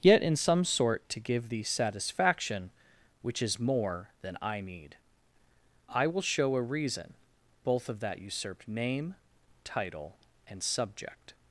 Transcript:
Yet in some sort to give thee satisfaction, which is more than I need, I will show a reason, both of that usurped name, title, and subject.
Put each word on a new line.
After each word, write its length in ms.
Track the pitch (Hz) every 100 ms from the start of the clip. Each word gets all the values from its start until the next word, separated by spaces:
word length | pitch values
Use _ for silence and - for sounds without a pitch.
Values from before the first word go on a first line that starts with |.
Yet 220 | 185 220
in 120 | 165
some 300 | 151 - 170
sort 420 | 180 - 120 110 _
to 100 | 117
give 300 | 113 120 117
thee 140 | 113
satisfaction, 1080 | 107 - 113 101 - - 185 175 - 101 90 _ _ _ _ _
which 200 | 123 -
is 180 | 113 110
more 500 | 120 131 101 87 95 _
than 160 | 95 90
I 200 | 107 104
need, 340 | 95 87 73 - _ _ _ _ _ _ _ _ -
I 140 | 123 151
will 140 | 180
show 340 | - - 135
a 60 | 131
reason, 520 | 120 151 143 - 80 - _ _ _ _
both 240 | - 123 -
of 120 | 107
that 200 | 107 -
usurped 480 | 95 - 104 90 -
name, 480 | 110 120 135 160 - _ _ _ _
title, 520 | - - 92 78 76 - _ _ -
and 140 | 95
subject. 720 | - - 110 - - - - - _